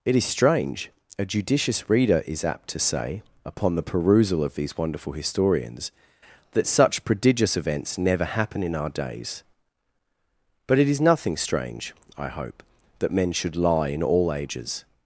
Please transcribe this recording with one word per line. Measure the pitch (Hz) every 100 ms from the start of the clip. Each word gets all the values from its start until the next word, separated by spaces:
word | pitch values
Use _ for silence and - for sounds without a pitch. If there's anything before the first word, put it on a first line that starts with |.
It | -
is | 127
strange, | - - 135 160 69 - - _ _ -
a | 98
judicious | 104 95 143 - 113 -
reader | 113 123 85
is | - 78
apt | 82 - -
to | -
say, | - 67 60 98 - _
upon | - - 98
the | 85
perusal | - 92 85 107 101 85
of | 71
these | - 73 -
wonderful | 80 76 -
historians, | 76 - - 95 80 58 60 - _ _ _ - - _
that | 113
such | - - 131 -
prodigious | - 104 127 120 107
events | 90 80 73 - -
never | 90 90
happen | 85 110 107 101
in | 87
our | 82 76
days. | 73 65 58 60 - _ _ _ _ _ _ _ _ _ _ _ _
But | - 131
it | 143
is | 143
nothing | 160 160 101 78
strange, | - 78 64 58 - - _ -
I | 69
hope, | 73 62 - - _ _ _
that | 78
men | 92 90
should | 85 90
lie | 80 85 80 73
in | 73
all | 69 87 87
ages. | 73 71 64 60 - _ _